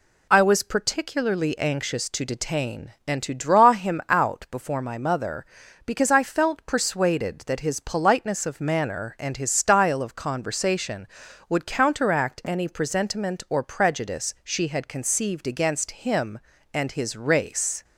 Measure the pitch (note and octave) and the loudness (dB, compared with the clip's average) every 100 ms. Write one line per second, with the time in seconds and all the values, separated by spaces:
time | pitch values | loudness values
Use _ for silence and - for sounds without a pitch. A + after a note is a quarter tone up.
0 | _ _ _ G3 F#3+ G3+ - G#3+ - - | _ _ _ 6 8 4 2 -2 -2 -6
1 | D#4 C#4+ A#3 F#3 D#3 - D3 C#3+ - B2+ | -4 -2 -2 0 -2 0 -2 -2 -4 -6
2 | - - B2 A#2+ - D#3 B2 A2 C3+ _ | -6 -6 -6 -4 -4 -2 -4 -8 -14 _
3 | - C#3+ - C3 C3+ G3 A#3+ A3+ F#3+ D#3+ | -6 -6 -4 -6 4 8 8 8 -2 -4
4 | - F3+ A#2+ F#2 - B2+ - C#3 B2+ A#2 | 2 2 2 -2 -10 -10 -4 -4 -4 -4
5 | C#3 F3 G#2+ D#2 - - - - - A#3 | -2 -2 -2 -6 -12 -20 -20 -14 -10 0
6 | C4+ C4+ C4 - D#4+ D4+ - B3 - F#3 | 4 4 2 0 0 -2 -4 -2 -2 2
7 | F#3 D#3+ G#2 - - C3 D3+ C3+ - E3 | 2 2 -4 -6 -6 -4 -2 -4 -4 2
8 | F3 B3 G#3+ G3 E3+ - D3 D#3+ C3+ F#2+ | 4 4 0 -4 -6 -4 -2 0 -2 -4
9 | A2+ - C#3 C3 C3+ - - G3 F#3 C3+ | -10 -8 -8 -6 -2 0 4 6 6 2
10 | A#2 - D3 C3 G#2 - F#3+ F#3 - G2+ | -4 -6 -6 -4 -6 -2 0 -2 -4 -10
11 | G2 - - - _ E3+ - - C4+ D4 | -12 -20 -20 -20 _ -2 -2 2 2 4
12 | A#3 D#3+ B2+ - - F3 F3 - D3+ F#3+ | 2 2 0 -4 -6 -4 -4 -4 -2 0
13 | G3+ G#3+ G3 F3+ - D3+ - - F#3+ C#3+ | -2 -4 -4 -6 -2 -4 -4 0 0 2
14 | G#2 E2+ - - - - E3 D3 - C3+ | -6 -6 -8 -10 -8 -4 -2 -4 -6 -8
15 | B2 - G#3+ E3+ C3+ B2 D#3+ D3+ - - | -4 -2 -2 -4 -6 -2 -2 -2 -6 -8
16 | B3 G3 A2+ G#2 _ _ _ D3+ C#3 - | -2 -2 -2 -8 _ _ _ -4 -4 -4
17 | A#2 G#2+ B2 D#3 - - - - _ | -6 -4 2 2 2 -4 -4 -6 _